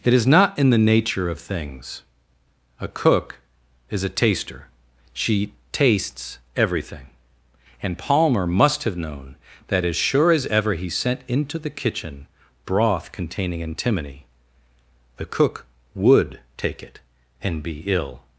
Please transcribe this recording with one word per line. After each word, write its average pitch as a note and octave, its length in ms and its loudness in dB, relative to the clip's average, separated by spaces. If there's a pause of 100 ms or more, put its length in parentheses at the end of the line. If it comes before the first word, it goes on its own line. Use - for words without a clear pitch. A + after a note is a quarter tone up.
It A#2+ 100 4
is A#2+ 120 4
not F3+ 320 4
in C3+ 140 4
the A#2 60 4
nature A2 520 2
of D#2+ 100 -6
things. D2 640 -10 (760)
A - 80 -8
cook - 520 2 (500)
is F#2+ 140 -2
a F#2+ 60 -2
taster, F2+ 580 -2 (460)
she G#2 400 -2 (180)
tastes - 680 0 (160)
everything, E2 520 -2 (760)
and F#2 160 -4
Palmer C#3 480 2
must G#2 380 2
have F#2+ 120 -2
known C#2+ 400 -10 (320)
that F2+ 160 0
as F2 120 -2
sure D#3+ 360 2
as C#3+ 160 0
ever G#2+ 260 0
he F#2 160 -4
sent - 380 -4
into C3 320 -4
the D3 100 -8
kitchen D2+ 580 -6 (380)
broth G2 460 0
containing F2 520 -4
antimony D2+ 600 -4 (960)
the F#2+ 60 -6
cook - 400 0 (280)
would G2 460 4 (160)
take - 260 -6
it - 200 -20 (400)
and E2 200 -2
be D#2+ 240 -8
ill. D2 360 -2 (180)